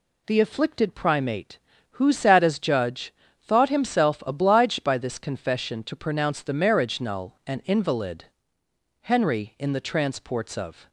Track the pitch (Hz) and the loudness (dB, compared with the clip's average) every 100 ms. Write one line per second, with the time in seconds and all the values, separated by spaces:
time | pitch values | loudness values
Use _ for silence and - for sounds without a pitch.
0 | _ _ - 214 214 - 311 - 208 - | _ _ 0 2 2 0 -2 0 -2 0
1 | 180 151 131 107 - - _ _ _ - | 0 0 0 -4 -8 -20 _ _ _ 0
2 | 277 269 220 185 170 143 - 139 120 127 | 0 4 6 6 6 0 -2 0 0 -4
3 | - _ _ _ - 220 269 285 247 185 | -16 _ _ _ 0 2 4 0 -2 2
4 | 151 151 - 143 190 220 240 - - 127 | 2 0 -8 0 4 4 2 0 -2 -2
5 | 127 - - 131 - 127 - 113 110 147 | -4 -8 -8 -4 -2 -4 -4 -8 -10 -8
6 | 156 151 147 143 - 143 190 208 123 - | -4 -2 -2 -4 -6 0 2 2 0 -4
7 | 120 98 92 _ - 135 - 214 175 123 | -4 -6 -8 _ -10 -8 -2 -2 0 -2
8 | 95 82 - _ _ _ _ _ _ _ | -4 -10 -16 _ _ _ _ _ _ _
9 | - 247 196 110 104 _ 143 135 - 165 | -2 0 2 0 -4 _ -4 -4 -2 -2
10 | 143 - - 120 110 - 87 - - | -2 -6 -6 -6 -4 -8 -8 -12 -20